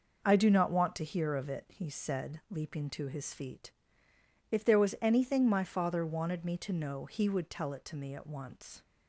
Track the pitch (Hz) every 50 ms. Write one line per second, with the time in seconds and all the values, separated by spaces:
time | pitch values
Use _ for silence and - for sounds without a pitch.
0 | _ _ _ _ _ 208 202 196 214 214 196 190 180 180 175 180 175 165 - -
1 | 160 - - 180 160 151 147 139 131 147 139 120 - _ - - 180 151 - -
2 | - - 139 131 135 139 147 156 _ _ 196 156 156 - - 156 147 143 - -
3 | 147 135 135 151 - - - - 143 127 - - - - _ _ _ _ _ _
4 | _ _ _ _ _ _ _ _ _ _ - 208 - - 214 208 208 196 - -
5 | 226 220 226 247 254 - 277 269 254 233 208 190 185 - - 185 175 175 170 170
6 | 165 160 156 160 160 170 180 170 165 175 175 175 - - 185 165 151 139 139 139
7 | 147 - - - 208 202 196 185 165 _ - - 170 143 143 131 _ - - 143
8 | 139 139 139 143 - - 156 135 135 123 131 _ - - - - _ _ _ _
9 | _